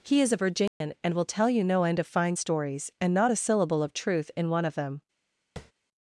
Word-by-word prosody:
He 285 Hz, 0 st, +3 dB
is 260 Hz, -4 st, +4 dB
a -, -, +3 dB
Virginian 190 Hz, -4 st, -1 dB
and 175 Hz, 0 st, 0 dB
will 175 Hz, 0 st, 0 dB
tell 210 Hz, +6 st, +1 dB
you 235 Hz, -4 st, +2 dB
no 185 Hz, -1 st, +2 dB
end 170 Hz, 0 st, +1 dB
of 165 Hz, -, -1 dB
fine 175 Hz, 0 st, 0 dB
stories 150 Hz, -4 st, -3 dB
and 180 Hz, 0 st, +2 dB
not 220 Hz, +6 st, +4 dB
a 235 Hz, -, +1 dB
syllable 185 Hz, -7 st, +2 dB
of 150 Hz, -1 st, -4 dB
truth 165 Hz, -6 st, -2 dB
in 170 Hz, -1 st, -1 dB
one 170 Hz, 0 st, 0 dB
of 160 Hz, -1 st, -3 dB
them. 145 Hz, -1 st, -6 dB
175 Hz, 230 wpm, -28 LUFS, 160-200 Hz, -, is